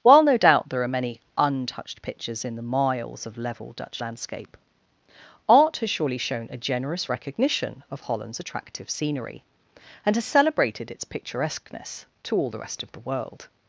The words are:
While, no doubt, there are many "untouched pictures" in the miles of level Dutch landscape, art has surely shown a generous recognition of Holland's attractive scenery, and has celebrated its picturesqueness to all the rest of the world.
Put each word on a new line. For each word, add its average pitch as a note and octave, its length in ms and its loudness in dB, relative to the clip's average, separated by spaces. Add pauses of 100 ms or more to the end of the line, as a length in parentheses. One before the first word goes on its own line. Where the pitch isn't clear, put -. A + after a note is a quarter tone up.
While, C#4+ 200 10
no C#4+ 120 6
doubt, E3 340 6
there B2+ 120 0
are B2 60 0
many B2+ 320 -2 (180)
"untouched C#3 640 -2
pictures" - 420 -8
in A#2 120 -6
the A#2 80 -8
miles A#2+ 640 -2
of A2+ 100 -10
level A#2 360 -8
Dutch - 300 -10
landscape, A2+ 560 -10 (960)
art D4 300 8
has G#3+ 100 -2
surely C3 300 -2
shown A#2 320 -6
a A#2+ 60 -8
generous C3+ 520 -4
recognition B2+ 840 -2
of C#3 120 -8
Holland's A2 400 -6
attractive - 500 -10
scenery, C#3+ 540 -4 (600)
and G#3+ 120 4
has A#3 80 -2
celebrated C3 680 2
its - 140 -10
picturesqueness - 1040 -8 (160)
to - 120 -4
all D3+ 140 0
the A2 100 -8
rest A2 240 -10
of A2+ 80 -14
the - 80 -16
world. B2+ 480 -6 (220)